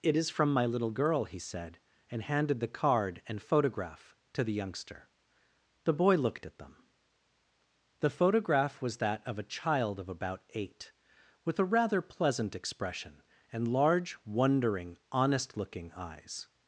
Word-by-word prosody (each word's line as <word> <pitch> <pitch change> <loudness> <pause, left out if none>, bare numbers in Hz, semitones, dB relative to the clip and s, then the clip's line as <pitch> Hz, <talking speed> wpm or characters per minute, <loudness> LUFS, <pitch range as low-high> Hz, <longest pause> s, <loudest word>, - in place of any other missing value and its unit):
It 155 -2 +4
is 165 +1 +1
from 150 -3 +3
my 125 -3 +4
little 120 -1 0
girl,' 145 +7 +2
he 95 - -12
said, 85 -1 -9 0.3
and 115 -2 -5
handed 145 -1 0
the 115 - -1
card 100 -6 +1
and 105 -3 -7
photograph 110 - 0 0.2
to 130 - 0
the 110 - -2
youngster. 100 -3 -7 0.7
The 160 - +3
boy 185 +5 +6
looked 125 - 0
at - - -15
them. - - -19 1.2
The 150 - +3
photograph 180 -6 +3
was 120 -3 -3
that 110 -2 -1
of 105 - -6
a 105 - -8
child 125 -11 0
of 95 - -9
about 95 +1 -6
eight, 105 -4 -8 0.5
with 165 +1 -3
a 195 - +5
rather 225 -1 +3
pleasant 140 - -1
expression - - -7 0.3
and 115 +1 -2
large, 155 +8 +3
wondering, 110 -7 +1
honest 130 -1 +2
looking 90 -4 -7
eyes. 85 -4 -10
120 Hz, 155 wpm, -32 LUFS, 105-150 Hz, 1.2 s, boy